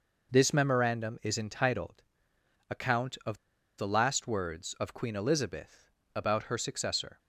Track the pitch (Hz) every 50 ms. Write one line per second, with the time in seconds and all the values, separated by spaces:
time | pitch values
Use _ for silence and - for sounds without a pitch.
0 | _ _ _ _ _ _ 123 131 135 - - 147 139 139 131 123 120 120 117 117
1 | 110 110 120 - - 107 107 113 110 104 - - 135 127 120 104 82 - - -
2 | _ _ _ _ _ _ _ _ _ _ _ _ _ _ - _ - 127 123 120
3 | 127 131 - - - 117 107 - _ _ _ _ _ _ _ - 107 101 104 107
4 | 117 135 - - - 123 113 98 90 85 80 85 - - - _ 107 - - -
5 | - 117 107 101 101 131 165 147 123 90 - 78 - - - - _ _ _ _
6 | _ _ _ 107 - 107 107 107 - - 120 113 - - - - - 101 - -
7 | - - - _ _